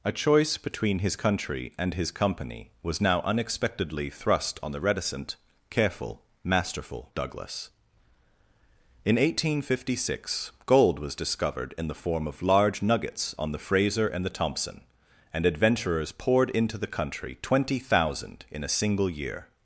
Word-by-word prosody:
A -, -, 0 dB
choice 150 Hz, +1 st, +4 dB
between 100 Hz, -4 st, -1 dB
his 100 Hz, -1 st, 0 dB
country 75 Hz, -, -2 dB
and 90 Hz, 0 st, -1 dB
his 85 Hz, -2 st, -1 dB
company 95 Hz, +1 st, -3 dB
was 80 Hz, +1 st, -3 dB
now 90 Hz, -3 st, +4 dB
unexpectedly 100 Hz, -, -2 dB
thrust 70 Hz, -, 0 dB
on 75 Hz, -, -5 dB
the 70 Hz, -, -7 dB
reticent, 95 Hz, -9 st, -1 dB, 0.3 s
careful, -, -, -1 dB, 0.2 s
masterful -, -, -2 dB
Douglas. -, -, -7 dB, 1.4 s
In 110 Hz, +4 st, +5 dB
eighteen 150 Hz, +1 st, +2 dB
fifty 130 Hz, -2 st, -1 dB
six -, -, -4 dB
gold 130 Hz, -, +7 dB
was 75 Hz, -1 st, -6 dB
discovered -, -, -3 dB
in 80 Hz, 0 st, -4 dB
the 75 Hz, -, -4 dB
form 80 Hz, -2 st, -3 dB
of 75 Hz, -1 st, -10 dB
large 100 Hz, +2 st, +4 dB
nuggets 110 Hz, +1 st, 0 dB
on 75 Hz, 0 st, -3 dB
the 75 Hz, -, -5 dB
Fraser 100 Hz, +3 st, +2 dB
and 90 Hz, -2 st, -4 dB
the 95 Hz, -, -2 dB
Thompson, -, -, -3 dB, 0.5 s
and 80 Hz, +2 st, -2 dB
adventurers 90 Hz, -2 st, +2 dB
poured 130 Hz, 0 st, +3 dB
into 110 Hz, -1 st, 0 dB
the -, -, -3 dB
country 65 Hz, -, -6 dB
twenty 135 Hz, 0 st, +2 dB
thousand 130 Hz, +1 st, 0 dB
in 75 Hz, 0 st, -8 dB
a 70 Hz, -, +1 dB
single 100 Hz, -2 st, +2 dB
year. 75 Hz, -5 st, -7 dB
100 Hz, 150 wpm, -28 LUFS, 80-115 Hz, 1.4 s, gold